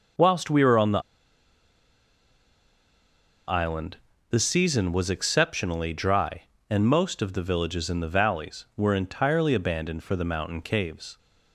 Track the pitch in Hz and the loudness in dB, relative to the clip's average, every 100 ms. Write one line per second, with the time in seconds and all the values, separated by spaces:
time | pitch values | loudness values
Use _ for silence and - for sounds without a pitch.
0 | _ - 175 175 - 147 135 113 107 104 | _ 2 4 4 0 4 6 6 4 0
1 | - _ _ _ _ _ _ _ _ _ | -4 _ _ _ _ _ _ _ _ _
2 | _ _ _ _ _ _ _ _ _ _ | _ _ _ _ _ _ _ _ _ _
3 | _ _ _ _ - 87 82 80 80 - | _ _ _ _ -4 -2 0 -4 -8 -12
4 | _ _ _ 117 - 180 180 135 92 90 | _ _ _ -2 2 2 2 2 2 0
5 | 90 90 - - 165 - 92 82 82 80 | 0 -2 0 0 0 -2 -4 -4 -4 -2
6 | 95 98 78 85 _ _ _ 104 110 151 | 0 0 0 -8 _ _ _ 2 4 2
7 | 185 - 101 95 90 87 82 85 82 87 | 0 -4 -4 -4 -2 -2 0 -4 -4 -4
8 | 82 95 107 85 78 - - - 104 98 | 0 2 2 0 -8 -14 -16 -2 0 0
9 | 95 - 139 160 160 113 90 80 80 82 | -2 -2 0 2 2 0 0 -4 -4 -8
10 | - 92 85 80 78 82 - 110 87 76 | -4 -2 -2 -2 -4 -8 -4 -4 -4 -10
11 | - - _ _ _ | -18 -20 _ _ _